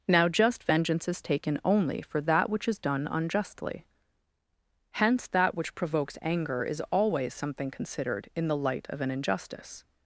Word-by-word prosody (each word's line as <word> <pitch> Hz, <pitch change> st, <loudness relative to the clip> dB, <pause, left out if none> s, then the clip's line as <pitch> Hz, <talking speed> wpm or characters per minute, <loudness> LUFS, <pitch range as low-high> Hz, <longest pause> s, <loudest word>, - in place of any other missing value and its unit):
Now 170 Hz, -2 st, +7 dB
just 220 Hz, +8 st, +3 dB
vengeance 165 Hz, +1 st, +2 dB
is 175 Hz, 0 st, -2 dB
taken 145 Hz, -1 st, -1 dB
only 190 Hz, -6 st, +3 dB
for 150 Hz, -, -3 dB
that 160 Hz, +8 st, +4 dB
which 215 Hz, +1 st, -2 dB
is 225 Hz, -3 st, 0 dB
done 140 Hz, +1 st, -1 dB
unjustly; 165 Hz, +6 st, -3 dB, 1.1 s
hence 235 Hz, +3 st, +3 dB
that 185 Hz, 0 st, +3 dB
which 165 Hz, -1 st, -5 dB
provokes 155 Hz, -5 st, -2 dB
anger 160 Hz, -7 st, -1 dB
is 155 Hz, -, -3 dB
always 190 Hz, -, +2 dB
something 140 Hz, -2 st, -5 dB
considered 125 Hz, -7 st, -5 dB
in 165 Hz, -1 st, -1 dB
the 150 Hz, -1 st, +1 dB
light 135 Hz, -2 st, -2 dB
of 140 Hz, -, -7 dB
an 130 Hz, -1 st, -1 dB
injustice. 130 Hz, -7 st, -4 dB
160 Hz, 160 wpm, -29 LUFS, 140-185 Hz, 1.1 s, Now